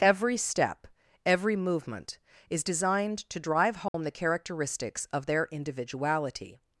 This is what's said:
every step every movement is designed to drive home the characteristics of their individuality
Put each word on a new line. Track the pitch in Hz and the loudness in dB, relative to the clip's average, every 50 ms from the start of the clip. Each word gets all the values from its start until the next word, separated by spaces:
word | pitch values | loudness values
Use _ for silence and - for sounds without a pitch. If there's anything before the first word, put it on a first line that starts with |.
every | 190 196 196 190 220 240 247 | 8 6 6 6 2 0 0
step | 220 - - - 185 143 107 - _ - - - _ _ _ _ _ _ | 0 -2 0 2 2 2 2 2 _ -16 -20 -20 _ _ _ _ _ _
every | 180 180 180 190 214 214 | 2 4 4 4 0 0
movement | 196 185 180 175 160 - 131 110 95 - - - _ _ _ - - _ _ | 2 0 0 0 -2 -2 -6 -10 -10 -10 -12 -14 _ _ _ -20 -20 _ _
is | 170 160 - | -4 -4 -2
designed | 190 175 165 190 185 190 202 202 214 214 208 - _ | -2 -2 0 2 2 2 2 0 -2 -4 -6 -8 _
to | - 175 | -10 -6
drive | 151 165 156 160 180 226 220 | -2 0 4 4 4 4 2
home | 175 - 196 - 165 | -2 -6 -4 -4 -2
the | 160 151 | -4 -4
characteristics | - - 180 160 165 170 _ - 175 156 147 135 - - 127 104 - - - _ - | -4 0 2 2 2 0 _ -8 -4 -4 -2 -4 -2 -6 -6 -6 -6 -8 -6 _ -4
of | 143 135 | -4 -2
their | 151 151 156 160 | 0 0 0 0
individuality | - 156 147 143 151 135 131 123 120 - 131 139 147 156 156 147 127 - - 101 92 85 - _ _ _ _ | -2 -4 -6 -6 -6 -4 -6 -6 -6 -4 -4 0 0 0 0 -2 -4 -6 -8 -12 -12 -16 -20 _ _ _ _